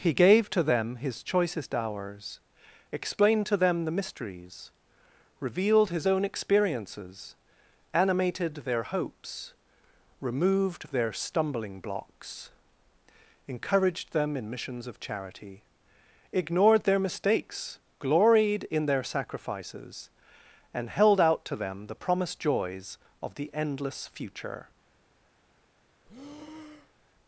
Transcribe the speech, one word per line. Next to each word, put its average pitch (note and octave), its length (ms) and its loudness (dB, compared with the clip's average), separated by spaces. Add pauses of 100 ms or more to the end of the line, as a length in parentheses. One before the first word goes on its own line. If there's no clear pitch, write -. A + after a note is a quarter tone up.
He E3 120 2
gave G3+ 360 8
to F3 140 0
them A#2+ 320 2
his B2 260 -6
choicest F3 540 -2
hours, G2+ 640 -6 (520)
explained G#3 540 2
to G#3 120 0
them E3+ 280 4
the D#3+ 60 0
mysteries, G2 800 -8 (680)
revealed G3 520 2
his E3+ 160 0
own F#3+ 180 2
experiences, A#2+ 1080 -2 (580)
animated F3+ 720 0
their A#2+ 160 0
hopes, - 720 -6 (680)
removed F3+ 720 0
their A#2 220 2
stumbling A2+ 680 -4
blocks, - 680 -10 (1000)
encouraged F3+ 640 0
them D3+ 240 0
in A2 140 -4
missions B2 380 -8
of A#2+ 120 -12
charity, G2 600 -10 (720)
ignored F#3+ 520 4
their G3 140 4
mistakes, - 800 -2 (220)
gloried G#3 720 4
in D#3 160 0
their C3+ 160 0
sacrifices, A2+ 1040 -8 (640)
and A#2 160 -4
held G3+ 320 6
out E3 240 2
to C#3+ 100 -4
them G2 300 -6
the G#2+ 100 -10
promised F3+ 440 -2
joys F#2+ 580 -2 (240)
of A#2+ 140 -8
the C#3+ 180 -8
endless C#3+ 580 -4
future. G#2 600 -10 (2500)